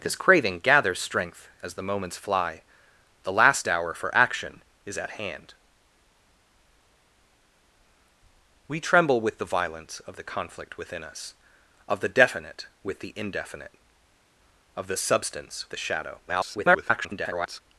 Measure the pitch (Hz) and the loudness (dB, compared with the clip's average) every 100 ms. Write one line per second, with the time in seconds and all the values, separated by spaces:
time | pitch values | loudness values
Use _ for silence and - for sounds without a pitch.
0 | 104 - - 185 110 90 123 143 101 90 | -6 0 6 6 4 0 6 6 6 -4
1 | - 107 87 - - _ 90 92 95 101 | -4 -4 -4 -10 -20 _ -12 -8 -4 -4
2 | 90 - - 95 85 80 _ _ _ _ | -4 -8 0 0 0 -6 _ _ _ _
3 | _ _ - 98 127 135 107 85 85 - | _ _ -2 4 4 4 -2 -2 -2 -6
4 | - 113 123 - 78 - _ _ - 85 | 0 4 4 2 -8 -14 _ _ -10 -8
5 | 92 - 101 71 82 - _ _ _ _ | -8 -8 -10 -10 -18 -20 _ _ _ _
6 | _ _ _ _ _ _ _ _ _ _ | _ _ _ _ _ _ _ _ _ _
7 | _ _ _ _ _ _ _ _ _ _ | _ _ _ _ _ _ _ _ _ _
8 | _ _ _ _ _ _ - 156 - 180 | _ _ _ _ _ _ -10 -8 4 6
9 | 160 120 110 - 98 92 87 80 80 - | 6 4 2 -2 -2 -2 -2 -6 -14 -16
10 | - 87 - - 85 - 78 - 85 87 | -14 -16 -8 -8 -8 -12 -14 -12 -10 -10
11 | 78 - - - _ _ _ _ - 104 | -12 -14 -16 -18 _ _ _ _ -6 -2
12 | 104 131 127 92 78 - - _ 101 - | 0 6 6 6 -12 -18 -20 _ -10 -8
13 | 95 - 104 85 78 73 67 _ _ _ | -10 -8 -6 -6 -8 -14 -16 _ _ _
14 | _ _ _ _ _ _ _ - 92 95 | _ _ _ _ _ _ _ -12 -6 -4
15 | - 110 - - 71 - - - - 85 | 2 0 0 -10 -12 -14 -12 -10 -4 -4
16 | 73 - - 90 - 104 98 180 - 113 | -6 -14 -4 -4 -2 -2 4 4 4 -2
17 | - 95 85 87 87 - _ | -2 -6 -6 -4 -6 -10 _